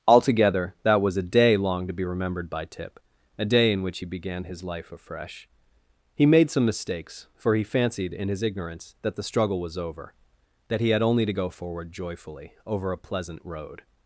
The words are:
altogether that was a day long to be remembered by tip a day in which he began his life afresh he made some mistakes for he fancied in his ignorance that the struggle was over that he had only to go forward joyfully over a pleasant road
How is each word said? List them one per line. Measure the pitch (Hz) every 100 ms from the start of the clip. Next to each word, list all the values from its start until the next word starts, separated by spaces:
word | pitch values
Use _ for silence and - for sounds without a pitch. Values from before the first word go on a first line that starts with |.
| -
altogether | 120 123 113 104 92 90 _
that | 110 107
was | 98 92
a |
day | 90 117 120 104
long | 98 90 92
to |
be | 90
remembered | 90 90 92 87 85
by | 80
tip | 80 - - - _ _ _ -
a |
day | 107 120 117
in | 98
which | 95 -
he | 90
began | 90 92 90
his | 90 87
life | 90 85 -
afresh | - - 80 85 - - _ _ _ _ _ _
he | - 147
made | 160 160
some | 143 117
mistakes | 98 - 85 78 - - _
for | 117 110
he |
fancied | 104 127 120 110 92
in | 87 98
his | 95
ignorance | 110 95 85 85 - _
that | 110 -
the |
struggle | 101 120 110 92
was | 87 82
over | 85 78 - _ _ _ _ _ _
that | 110
he | 113
had | 110
only | 113 120 107
to |
go | 98 92
forward | - 87 85 85
joyfully | 85 87 85 - 73 73 _ -
over | 104 92
a | 87
pleasant | - 95 85 82
road | 90 80 73 - _ _